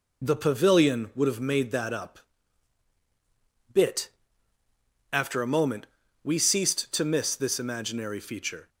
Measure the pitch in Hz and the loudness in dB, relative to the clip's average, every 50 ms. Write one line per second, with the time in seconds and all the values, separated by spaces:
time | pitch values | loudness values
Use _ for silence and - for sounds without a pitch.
0 | _ _ _ _ 135 127 147 139 - 156 139 117 165 196 190 175 156 143 127 117 | _ _ _ _ -2 0 0 2 2 0 2 4 4 6 8 8 6 6 4 0
1 | 110 101 - 123 139 139 120 110 127 135 139 139 131 113 123 123 113 113 117 104 | -6 -6 -2 0 0 0 0 -2 -4 0 0 0 0 0 -2 -4 -4 -4 -6 -6
2 | 90 - _ - _ _ _ _ _ _ _ _ _ _ _ _ _ _ _ _ | -8 -10 _ -20 _ _ _ _ _ _ _ _ _ _ _ _ _ _ _ _
3 | _ _ _ _ _ _ _ _ _ _ _ _ _ _ - 196 175 - - - | _ _ _ _ _ _ _ _ _ _ _ _ _ _ 4 4 4 4 2 -6
4 | - - _ _ _ _ _ _ _ _ _ _ _ _ _ _ _ _ _ _ | -8 -8 _ _ _ _ _ _ _ _ _ _ _ _ _ _ _ _ _ _
5 | _ _ - 139 135 - - 127 120 120 139 160 156 135 113 104 - _ _ _ | _ _ -2 -2 -2 0 -2 -4 -2 0 2 2 2 0 -2 -6 -10 _ _ _
6 | _ _ _ _ _ 139 160 165 - - - 196 190 - - - - _ - - | _ _ _ _ _ -4 -2 0 2 2 2 2 0 0 -2 -4 -6 _ -4 -2
7 | 160 151 160 143 117 - - - 139 123 - - 123 123 120 117 110 110 113 117 | 0 0 0 0 -2 -4 -4 -4 -4 -4 -4 -4 -6 -6 -6 -6 -8 -6 -6 -6
8 | 110 107 104 98 - - 110 95 - - - 80 - _ _ _ | -6 -6 -8 -10 -8 -10 -10 -8 -8 -10 -10 -10 -18 _ _ _